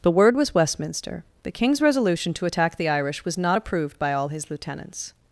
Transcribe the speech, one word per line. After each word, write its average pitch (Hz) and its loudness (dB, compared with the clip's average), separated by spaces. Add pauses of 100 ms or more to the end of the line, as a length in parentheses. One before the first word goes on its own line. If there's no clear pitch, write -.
The 175 4
word 202 6
was 285 0
Westminster. 165 -2 (180)
The - -8
King's 269 0
resolution 240 2
to 175 -4
attack 170 0
the 165 -2
Irish 147 -2
was 175 -4
not 180 2
approved 165 -2
by 143 -2
all 143 -2
his 151 -8
lieutenants. - -12 (200)